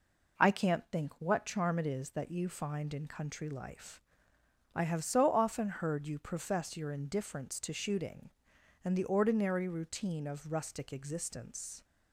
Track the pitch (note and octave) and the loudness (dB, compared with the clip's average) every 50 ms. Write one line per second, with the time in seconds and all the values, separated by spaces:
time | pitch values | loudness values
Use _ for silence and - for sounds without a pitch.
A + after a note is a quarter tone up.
0 | _ _ _ _ _ _ _ - - G3+ G3+ - - F#3 E3+ - - _ - E3+ | _ _ _ _ _ _ _ 6 6 6 6 6 4 4 4 2 0 _ -2 -2
1 | D3+ C#3 - _ D#3+ E3 G#3 - - - - G#3 F3 F3 E3+ E3+ D#3+ D3+ C3+ C3 | -2 -2 -6 _ 0 2 2 2 0 -4 -2 2 2 2 2 2 0 0 -2 -2
2 | C3+ - _ D#3+ C#3+ - F3 F3 F3 F3+ - - D#3+ D3 D3 D3 D3+ D3+ D3 C#3+ | -4 -4 _ -6 -6 -4 -2 -2 -2 -2 -4 -4 -4 -4 -2 -4 -4 -4 -4 -6
3 | D#3 D3 - - D3+ D3 - - D3+ D3+ C#3+ B2+ - - - - - - - - | -6 -8 -6 -6 -6 -6 -6 -6 -6 -6 -6 -6 -8 -10 -12 -14 -16 -18 -18 -20
4 | _ _ _ _ _ _ _ _ _ _ _ _ _ _ _ - F3 D#3+ E3+ D#3+ | _ _ _ _ _ _ _ _ _ _ _ _ _ _ _ -2 0 0 0 -2
5 | D#3+ - - B3 C4+ D4+ - G#3+ A3+ A3 - - A3 G3+ F#3 - F3 D#3+ D3+ D3 | -2 4 6 6 6 8 8 6 4 4 2 -2 -2 -2 -2 -2 0 0 0 0
6 | D3 D3+ D3 C#3+ - - F3 D#3+ - - G3+ F3 D#3+ - - E3+ D#3 D3 D3 C#3+ | -2 -4 -6 -6 -4 -6 -6 -6 -2 0 0 0 0 -4 -8 -6 -6 -4 -4 -4
7 | C#3+ C#3 F#3+ G#3 G#3 - - C#3+ C3 - - - - - D3+ - - G#3 G3+ F#3+ | -4 -2 -2 -2 -2 -2 -8 -8 -8 -8 -8 -8 -6 -6 -6 -4 -2 0 0 0
8 | D#3 - - - - - _ _ _ _ _ _ _ - _ _ - F#3 F#3 F#3 | 0 -4 -8 -12 -18 -20 _ _ _ _ _ _ _ -20 _ _ -2 0 2 2
9 | - - F#3+ G3 G#3+ A3 A3+ A3 G3+ F#3+ F#3 F#3 F#3 F#3 E3+ E3 E3 _ - - | 2 4 4 6 6 6 6 4 4 4 2 2 0 0 -2 -4 -4 _ -6 -4
10 | - F#3 E3 D#3 D3 D3 C#3+ C#3+ - D3+ D#3 D#3+ - - - - C3+ - C#3+ C3 | -2 -2 -2 -2 -2 -4 -6 -6 -6 -2 -2 -2 -2 -4 -8 -8 -8 -6 -8 -8
11 | C3+ C#3+ D3+ E3+ - - - B2 A2+ G#2+ - - - - - - _ _ _ _ | -6 -6 -6 -4 -4 -6 -8 -8 -12 -10 -10 -10 -10 -10 -12 -14 _ _ _ _
12 | _ _ | _ _